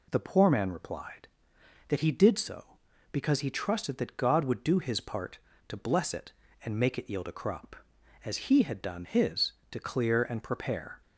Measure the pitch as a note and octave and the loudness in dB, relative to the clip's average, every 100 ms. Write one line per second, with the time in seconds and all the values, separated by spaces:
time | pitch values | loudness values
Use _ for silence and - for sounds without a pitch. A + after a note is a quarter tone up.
0 | _ B2 - - G3 B2 F#2+ E2+ - D#2 | _ -2 2 6 6 6 2 -4 -8 -10
1 | - - - _ _ _ - - - D3 | -10 -16 -20 _ _ _ -20 -20 -4 0
2 | D#3+ B2+ G#3 G3+ - F2+ - _ _ _ | 2 8 6 6 -6 -10 -14 _ _ _
3 | _ C#3 - C#3 C#3 - - G#3+ - B2+ | _ -4 0 0 0 -4 -2 -2 -4 -6
4 | A#2 - B2 D#3 C#3 A#2 - F#3 C#3+ G#2+ | -6 -2 2 2 2 0 2 0 0 -6
5 | - G#2 F2+ - _ _ - G2 A2 E3+ | -6 -8 -8 -12 _ _ -12 -8 0 0
6 | D#3 - - _ _ _ - G#2+ B2+ - | 0 -8 -10 _ _ _ -6 0 0 -2
7 | - G2 F2 - A2 F2 - - _ _ | -6 -6 -6 -6 -6 -8 -12 -20 _ _
8 | _ - A2+ G2+ - C4+ F#3+ G2+ F#2+ F2 | _ -14 -10 -8 2 2 2 -2 -8 -8
9 | F2 A#3 D3+ D#2+ - _ _ A#2+ - C3 | -2 0 0 -2 -6 _ _ -10 -4 -2
10 | A#2 A2+ A#2+ A2+ - B2 - G#2 - - | 2 2 0 -4 -6 -6 -4 -6 -6 -18
11 | _ | _